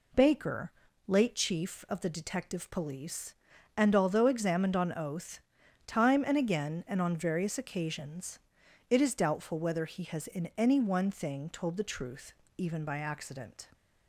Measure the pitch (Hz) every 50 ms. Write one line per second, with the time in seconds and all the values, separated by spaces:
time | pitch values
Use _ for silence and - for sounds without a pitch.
0 | _ _ - - 262 302 294 - - - 131 - - - _ _ _ _ _ _
1 | _ - 190 196 233 233 - - - - 190 160 170 190 - - - - 202 175
2 | - 180 156 165 156 - - 180 - _ - 175 - - - 190 165 147 139 135
3 | 139 170 - - - - - _ _ _ - - _ _ _ - 214 208 202 202
4 | 190 185 190 220 233 262 277 233 208 190 170 175 190 190 185 185 180 175 - 165
5 | 160 143 143 175 - - - - _ _ _ _ _ _ _ _ _ - - 226
6 | 226 254 269 285 269 - 285 294 262 220 180 151 143 151 156 170 - - 202 185
7 | 180 175 170 160 175 170 156 170 190 208 - - 247 - - 185 165 160 160 -
8 | 143 143 151 175 - - - - _ _ _ _ _ - - _ _ _ 240 254
9 | 294 262 - - 233 202 202 202 - - 175 156 165 170 160 165 160 - - -
10 | 170 - - 156 - - - 190 165 - _ - 226 247 277 277 240 196 185 180
11 | 190 202 - - - 147 139 139 143 165 - - - 170 170 190 208 - - -
12 | 131 123 123 - - - - _ _ _ _ - 185 165 160 160 151 151 143 147
13 | 151 151 151 147 - - 135 131 120 98 - - - - - _ _ _ _ _
14 | _